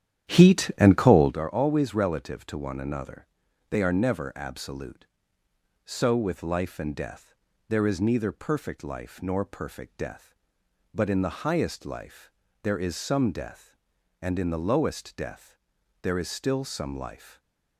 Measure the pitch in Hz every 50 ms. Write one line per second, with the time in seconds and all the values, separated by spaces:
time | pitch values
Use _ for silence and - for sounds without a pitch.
0 | _ _ _ _ _ - - - 180 185 185 - - - - - 101 101 92 -
1 | - 131 107 80 71 69 69 82 78 - - 110 135 151 147 151 143 117 107 107
2 | 101 92 80 73 - - 67 - - - - 76 71 67 67 69 69 69 73 69
3 | 65 - - - - _ _ _ _ _ _ _ _ _ - 107 98 90 90 92
4 | 113 131 120 - 71 67 - - 73 67 67 - - - 69 67 67 60 - _
5 | - _ _ _ _ _ _ _ _ _ _ _ _ _ _ _ _ - - -
6 | - 120 120 120 110 92 85 - - 85 87 87 92 90 - - 78 76 71 -
7 | 71 55 - - - _ _ _ _ _ _ _ _ _ 110 110 104 104 101 80
8 | 98 113 120 120 104 101 - _ - - 151 139 - 92 78 - - 73 67 62
9 | 60 - - - 90 92 92 95 98 _ - - - 69 - - 64 - _ -
10 | 80 64 - - - _ _ _ _ _ _ _ _ _ _ _ _ _ - -
11 | 107 95 101 95 95 85 - - - 151 170 165 117 80 - - - 73 64 58
12 | 52 50 - - - _ _ _ _ _ _ _ - 107 101 - 92 90 85 -
13 | - - 143 139 131 107 80 76 64 60 - - - _ _ _ _ _ _ _
14 | _ _ _ _ - 92 90 92 92 85 82 80 82 98 123 160 139 87 - -
15 | - - - - 71 58 - - - - _ _ _ _ _ _ _ _ _ _
16 | - 95 90 90 85 - - - - 139 135 135 135 - - - 78 69 69 67
17 | 65 58 52 - - - - _ _ _ _ _ _ _ _